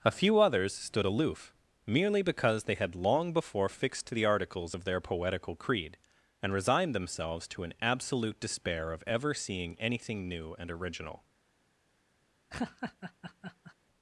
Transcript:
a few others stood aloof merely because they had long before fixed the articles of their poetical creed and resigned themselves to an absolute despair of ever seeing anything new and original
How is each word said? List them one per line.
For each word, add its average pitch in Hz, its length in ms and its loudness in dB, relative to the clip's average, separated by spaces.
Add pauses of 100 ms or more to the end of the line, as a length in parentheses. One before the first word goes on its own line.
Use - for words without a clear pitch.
a - 60 8
few 208 300 6
others 113 340 6
stood - 320 -2
aloof 101 500 0 (320)
merely 196 360 4
because 117 420 2
they 104 120 0
had 90 200 -2
long 135 380 2
before 107 340 0
fixed - 440 -4
the 113 120 0
articles 95 520 2
of 90 100 -6
their 92 180 0
poetical 87 540 -2
creed 92 420 -4 (440)
and 98 120 0
resigned 127 400 2
themselves 85 540 -4
to - 160 -8
an 85 180 -8
absolute 117 580 0
despair 82 520 -4
of 80 140 -8
ever 123 260 0
seeing 90 480 -4
anything 110 480 -4
new 82 300 -8
and 85 120 -10
original 85 540 -8 (2750)